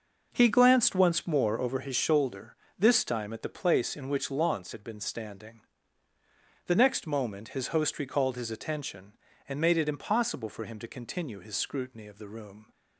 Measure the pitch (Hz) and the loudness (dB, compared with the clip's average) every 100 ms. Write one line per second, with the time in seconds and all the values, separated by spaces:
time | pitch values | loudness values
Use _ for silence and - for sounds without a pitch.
0 | _ _ _ - 240 226 247 254 - 185 | _ _ _ 4 6 8 6 6 2 4
1 | 180 170 - 151 110 113 127 131 131 127 | 4 4 0 2 2 2 0 -2 -4 -4
2 | - 151 131 98 110 _ _ _ 208 240 | 2 2 2 -4 -14 _ _ _ 4 4
3 | - 113 104 113 131 - 175 147 120 156 | 0 -4 -4 -6 -8 -2 2 2 2 -6
4 | 131 139 - 139 170 107 90 107 107 107 | -4 -4 -2 -2 0 -2 -6 -12 -10 -8
5 | - - 107 98 110 113 _ _ _ _ | -8 -6 -8 -10 -16 -20 _ _ _ _
6 | _ _ _ _ _ _ - 175 262 - | _ _ _ _ _ _ 0 4 4 2
7 | - 143 120 101 113 135 120 160 151 - | -2 0 0 -4 -6 -6 0 0 0 -2
8 | 135 147 131 123 113 110 - 151 143 98 | -2 2 0 -2 -6 -6 -4 -4 -6 -12
9 | 98 _ _ _ - 139 165 165 151 143 | -18 _ _ _ -8 0 2 2 0 -2
10 | - 220 226 135 113 - 107 110 117 - | 0 0 0 -4 -6 -6 -8 -8 -8 -8
11 | 117 - 151 101 101 104 - 143 127 113 | -8 -6 -6 -8 -8 -6 -4 -4 -6 -10
12 | 104 98 104 113 104 101 107 _ _ | -14 -12 -10 -10 -12 -16 -20 _ _